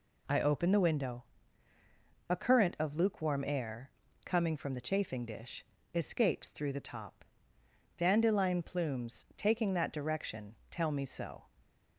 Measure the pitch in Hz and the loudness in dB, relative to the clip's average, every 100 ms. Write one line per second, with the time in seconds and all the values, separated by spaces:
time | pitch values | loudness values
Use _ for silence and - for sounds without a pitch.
0 | _ _ - 143 147 147 175 202 175 156 | _ _ -2 2 2 2 2 4 4 2
1 | 131 123 - - _ _ _ _ _ _ | -4 -6 -14 -20 _ _ _ _ _ _
2 | _ _ _ 180 - 254 180 - 156 151 | _ _ _ -2 4 6 6 2 -4 2
3 | 190 - 156 143 135 143 113 110 131 _ | 0 0 -2 0 0 -2 -4 -8 -12 _
4 | _ _ - 175 170 156 143 127 - 196 | _ _ -2 0 2 0 -4 -4 0 -2
5 | 196 127 117 104 117 - - _ _ 170 | 0 -4 -4 -8 -10 -12 -14 _ _ -4
6 | 156 - 208 - - - 147 139 - 117 | -2 2 2 2 -4 -4 -4 -4 -6 -10
7 | 104 _ - _ _ _ _ _ _ - | -10 _ -20 _ _ _ _ _ _ -2
8 | 170 214 226 208 190 180 - 180 160 131 | 2 4 4 4 2 0 -2 -2 0 -2
9 | 117 - - - 208 226 202 185 160 151 | -4 -6 -10 -2 0 2 2 0 -2 -2
10 | 147 156 - 110 104 - - - 160 143 | -2 -2 -4 -8 -12 -16 -12 -2 0 0
11 | 135 - 95 - - _ _ _ _ | -2 -4 -6 -8 -16 _ _ _ _